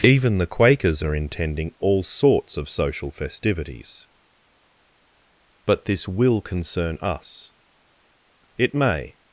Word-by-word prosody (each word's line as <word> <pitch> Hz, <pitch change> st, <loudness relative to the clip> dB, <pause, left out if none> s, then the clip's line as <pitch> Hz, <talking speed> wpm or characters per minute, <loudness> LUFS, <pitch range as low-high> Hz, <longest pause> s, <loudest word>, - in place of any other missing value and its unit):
Even 125 Hz, -4 st, +6 dB
the 90 Hz, -, +1 dB
Quakers 95 Hz, -, +4 dB
are 75 Hz, -1 st, -1 dB
intending 80 Hz, +1 st, -4 dB
all 95 Hz, -1 st, +2 dB
sorts -, -, +2 dB
of -, -, -5 dB
social 70 Hz, -, -2 dB
festivities." 80 Hz, -, -5 dB, 1.6 s
"But -, -, +2 dB
this 100 Hz, -3 st, -1 dB
will 110 Hz, +3 st, +3 dB
concern 85 Hz, -3 st, -4 dB
us." -, -, -6 dB, 1.0 s
"It 125 Hz, +3 st, +2 dB
may. 125 Hz, -, 0 dB
90 Hz, 110 wpm, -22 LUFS, 80-115 Hz, 1.6 s, Even